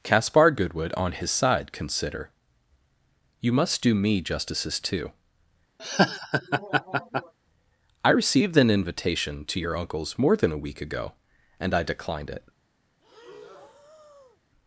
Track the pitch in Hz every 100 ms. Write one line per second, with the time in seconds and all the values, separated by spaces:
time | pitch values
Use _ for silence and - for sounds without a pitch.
0 | - 110 - 156 165 127 90 80 82 -
1 | 90 80 85 - 127 110 85 - - -
2 | 76 - - _ _ _ _ _ _ _
3 | _ _ _ _ 120 123 170 - 127 104
4 | 104 101 82 78 - - 80 - - 92
5 | 62 _ _ _ _ _ _ _ - -
6 | 185 - - 151 - 147 208 143 - 143
7 | - 135 - _ _ _ _ _ _ _
8 | 127 - - 135 202 160 120 101 87 -
9 | 92 82 - 71 71 92 82 82 85 87
10 | 80 - 139 214 87 76 73 - 76 64
11 | 55 _ _ _ _ _ 92 90 82 -
12 | - 78 71 - _ _ _ _ _ _
13 | _ 220 240 415 - - 427 453 587 622
14 | 605 571 508 415 _ _